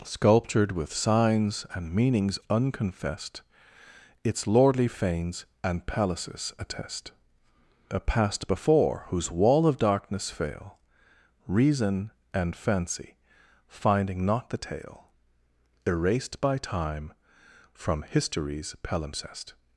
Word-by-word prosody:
Sculptured 105 -1 +4
with 80 -6 -5
signs 110 -1 +3
and 85 -3 -8
meanings 105 -4 +2
unconfessed, 110 -4 -2 0.8
Its - - -1
lordly 125 +3 +6
fanes 85 -5 -3 0.2
and 85 -2 -3
palaces - - -3
attest - - -9 0.8
A - - -2
past 105 -4 0
before 155 +11 +3
whose 85 -2 -2
wall 115 - +5
of 150 -5 +4
darkness 100 -2 0
fail - - -8 0.7
Reason 110 -3 +2 0.2
and 90 -3 -2
fancy, 95 -6 -2 0.5
finding 95 -3 +1
not 110 +5 0
the - - -4
tale - - -12 0.8
Erased 95 +9 0
by 135 -1 +2
time 75 - -5 0.6
from 75 - -3
history's 80 - -2
palimpsest. 75 -3 -6
100 Hz, 100 wpm, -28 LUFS, 90-115 Hz, 0.8 s, lordly